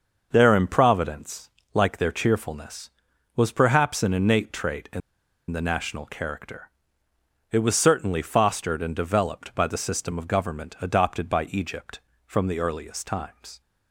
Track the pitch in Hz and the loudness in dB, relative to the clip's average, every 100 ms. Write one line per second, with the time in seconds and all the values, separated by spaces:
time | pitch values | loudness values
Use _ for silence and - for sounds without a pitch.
0 | _ _ _ 117 120 104 90 - 127 101 | _ _ _ 6 8 6 4 4 6 4
1 | 78 76 - - - _ _ 110 98 - | 0 -8 -16 -18 -20 _ _ 0 0 0
2 | 82 - 117 107 - 76 78 - - _ | -4 0 0 0 -4 -12 -14 -18 -20 _
3 | _ _ _ - 113 - 127 143 147 - | _ _ _ 0 0 2 4 4 2 -2
4 | 104 92 98 110 107 - 82 71 - 90 | 0 2 2 2 0 -8 -6 -6 -10 -12
5 | _ _ _ _ - 82 85 80 - 76 | _ _ _ _ -8 -4 -2 -4 -6 -10
6 | 73 - 78 73 - - - _ _ _ | -14 -8 -8 -8 -14 -18 -20 _ _ _
7 | _ _ _ _ _ 113 113 - 160 147 | _ _ _ _ _ 0 2 4 4 4
8 | 101 85 - - 104 - 90 80 82 80 | 0 -4 0 2 2 0 -6 -4 -4 -4
9 | 85 104 87 76 - - 85 - - 92 | 0 0 0 -6 -10 -2 -2 -2 -6 -6
10 | - 85 82 98 90 76 78 - 92 98 | -6 -8 -2 -2 -2 -10 -12 -10 0 2
11 | 90 - 87 82 80 98 82 82 - - | 2 -2 -2 -2 -2 -6 -6 -10 -14 -20
12 | _ _ _ 107 92 85 85 76 71 - | _ _ _ -2 -2 -2 -2 -4 -10 -14
13 | - 95 73 _ - - _ _ _ | -8 -8 -8 _ -20 -20 _ _ _